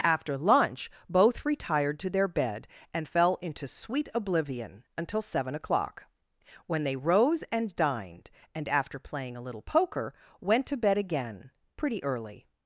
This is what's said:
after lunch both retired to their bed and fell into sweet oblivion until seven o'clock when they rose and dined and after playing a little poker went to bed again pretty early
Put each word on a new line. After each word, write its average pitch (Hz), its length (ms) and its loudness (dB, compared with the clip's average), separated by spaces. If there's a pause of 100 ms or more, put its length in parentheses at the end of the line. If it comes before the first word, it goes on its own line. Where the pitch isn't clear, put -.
after 156 360 0
lunch 170 520 2 (180)
both 196 380 4
retired 151 540 0
to 190 100 -4
their 190 180 2
bed 120 400 -2 (260)
and 156 140 -4
fell 175 360 4
into 147 260 -6
sweet 285 480 -4
oblivion 147 680 -2 (120)
until 185 240 -2
seven 135 340 -2
o'clock - 520 -2 (600)
when 156 180 0
they 135 120 0
rose 202 560 4
and 226 240 -2
dined 110 560 -2 (240)
and 151 140 -6
after 143 300 0
playing 127 380 -8
a 123 40 -10
little 120 200 -8
poker 147 520 0 (260)
went 220 280 2
to 285 100 -4
bed 202 200 4
again 131 540 -4 (260)
pretty 240 260 -2
early 113 440 -4 (180)